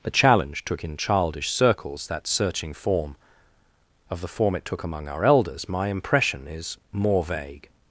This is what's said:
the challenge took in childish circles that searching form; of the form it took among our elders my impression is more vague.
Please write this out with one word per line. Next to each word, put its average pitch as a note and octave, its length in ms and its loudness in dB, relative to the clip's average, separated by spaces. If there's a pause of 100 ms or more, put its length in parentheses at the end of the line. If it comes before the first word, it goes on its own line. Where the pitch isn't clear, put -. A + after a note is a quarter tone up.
the - 80 -6
challenge G2 540 4
took - 180 -6
in D2+ 140 -8
childish E2 540 0
circles E2+ 560 2
that - 180 -6
searching E2+ 480 -2
form; D#2 420 -2 (920)
of E2+ 120 -4
the F2+ 60 -6
form G2+ 280 0
it D#2+ 100 -8
took - 180 -6
among D2+ 240 -8
our D2 160 -4
elders B2 460 4
my F#2 200 -2
impression G2 580 0
is D#2+ 280 -10 (160)
more G2+ 320 2
vague. D2 460 -8 (200)